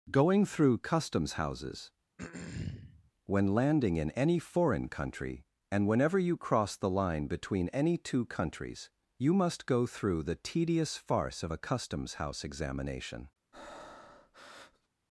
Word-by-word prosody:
GOING 185 +9 +6
THROUGH 140 - +4
CUSTOMS 150 - -1
HOUSES. 70 -6 -6 1.3
When 100 +1 +2
landing 120 - +3
in 75 -1 -1
any 165 +8 +3
foreign 160 - +1
country, 65 -1 -7 0.3
and 100 +1 +2
whenever 140 - +4
you 175 -2 +2
cross 105 - +1
the 100 - -1
line 90 -6 0
between 90 +5 -2
any 160 +6 +2
two 130 -6 -2
countries, - - -6 0.3
you 145 +7 +3
must 180 -3 +2
go 125 -2 +3
through 95 -8 -2
the 85 +1 -3
tedious 165 -2 0
farce - - -2
of - - -4
a - - -5
customs 65 -3 -4
house - - -6
examination. 70 -3 -7
110 Hz, 125 wpm, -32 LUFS, -, 1.3 s, GOING